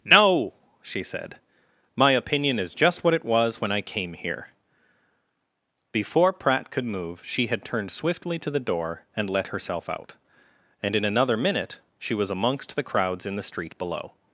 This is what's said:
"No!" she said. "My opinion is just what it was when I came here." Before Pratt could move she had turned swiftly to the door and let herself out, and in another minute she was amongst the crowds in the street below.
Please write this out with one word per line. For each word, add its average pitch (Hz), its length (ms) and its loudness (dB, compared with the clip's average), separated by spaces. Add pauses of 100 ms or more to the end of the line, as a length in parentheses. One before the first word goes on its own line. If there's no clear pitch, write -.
"No!" 170 520 6 (260)
she - 220 -6
said. 85 360 -10 (560)
"My 135 180 6
opinion 139 440 0
is 92 160 -2
just 170 300 2
what 170 100 6
it 165 100 0
was 117 380 2
when 104 100 0
I 104 100 0
came 92 320 -6
here." 82 340 -8 (1400)
Before 165 400 2
Pratt 131 380 0
could 127 160 -4
move 90 400 -4
she 120 220 -2
had 110 180 -2
turned 107 260 -4
swiftly 170 480 -4
to - 100 -4
the 143 140 -2
door 85 400 -2 (100)
and 104 160 -2
let 95 180 0
herself 92 420 -6
out, - 240 -8 (680)
and 101 140 0
in 104 80 2
another 113 320 2
minute 123 460 -4 (160)
she - 160 -4
was 101 160 0
amongst 113 480 -2
the 139 60 -2
crowds 92 420 -2
in 98 100 -4
the 101 80 -6
street - 340 -10
below. 85 360 -6 (200)